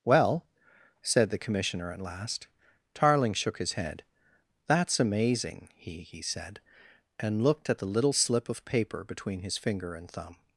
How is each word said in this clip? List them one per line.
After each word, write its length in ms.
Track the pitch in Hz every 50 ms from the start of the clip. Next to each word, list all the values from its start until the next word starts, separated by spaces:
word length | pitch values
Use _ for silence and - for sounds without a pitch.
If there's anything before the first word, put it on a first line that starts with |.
| _
"Well?" 440 | 117 127 160 123 98 139 170 _ _ _ _ _ - - - - _ _ _ -
said 260 | - - 127 113 95
the 80 | 104
Commissioner 540 | 95 - - 107 95 92 - - 90 87 87
at 100 | 87 90
last. 460 | 95 90 87 92 101 - - - - _ _ _ _ _ _ _ _ _ _
Tarling 380 | - - 147 147 143 127 110 95
shook 260 | - - 113 - -
his 140 | 92 - -
head. 280 | - 87 76 - - - _ _ _ _ _ _ _ _ _ _ _ _
"That's 340 | - 147 170 175 - - -
amazing," 720 | 127 107 101 107 113 120 123 113 - 82 - - 90 - _
he 260 | _ - 92 82 90
he 220 | 85 - - 82 82
said, 360 | - - 87 85 87 104 - _ _ _ - - - - _ _ _ _
and 260 | - - 107 107 107 113
looked 240 | 143 156 - _
at 120 | - 117
the 100 | - 98
little 260 | 98 98 113 127 143 135
slip 340 | - - - 120 120 -
of 180 | - 117 - _
paper 380 | - - 120 107 - - 80 87
between 380 | - - - - 107 98 92
his 160 | 92 95 -
finger 380 | - - 120 104 95 90 87 85
and 140 | 82 87 -
thumb. 280 | - - 82 85 87 _ _ _ _